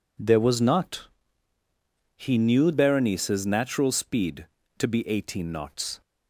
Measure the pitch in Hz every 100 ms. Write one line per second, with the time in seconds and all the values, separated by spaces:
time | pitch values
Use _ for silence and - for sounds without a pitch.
0 | _ - 110 113 120 120 120 175 - -
1 | - _ _ _ _ _ _ _ _ _
2 | _ _ - 120 113 123 165 143 143 139
3 | 120 92 - 101 98 104 127 - 135 -
4 | - 127 87 71 87 _ _ _ 127 113
5 | 101 107 - 98 85 80 73 - - -
6 | _ _